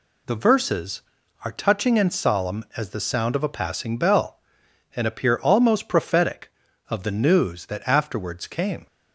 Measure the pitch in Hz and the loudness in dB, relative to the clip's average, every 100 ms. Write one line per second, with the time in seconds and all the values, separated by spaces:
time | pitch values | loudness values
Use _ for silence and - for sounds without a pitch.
0 | _ _ - 113 202 262 - 92 90 - | _ _ -8 0 4 4 2 -4 -4 -12
1 | _ _ _ _ 117 - - 202 254 226 | _ _ _ _ -10 -2 0 2 2 2
2 | 185 - 127 104 92 101 - - 101 110 | 2 2 0 0 -2 -6 -8 -8 -6 -6
3 | - 123 117 135 147 - 87 82 117 117 | -4 -2 0 -2 -4 -4 -6 -4 -6 -2
4 | 170 202 - _ _ _ _ _ _ - | 2 2 0 _ _ _ _ _ _ -2
5 | 110 - 123 117 135 214 123 214 - - | -2 0 0 2 4 4 4 2 0 -2
6 | - 170 170 - - _ _ _ _ 107 | 2 0 0 -4 -16 _ _ _ _ -4
7 | 101 101 135 185 104 85 - 104 - 139 | -2 0 4 4 2 -4 -10 -8 2 0
8 | - 113 90 85 - - 202 120 82 _ | 0 -6 -6 -8 -8 -4 -4 -6 -12 _
9 | _ | _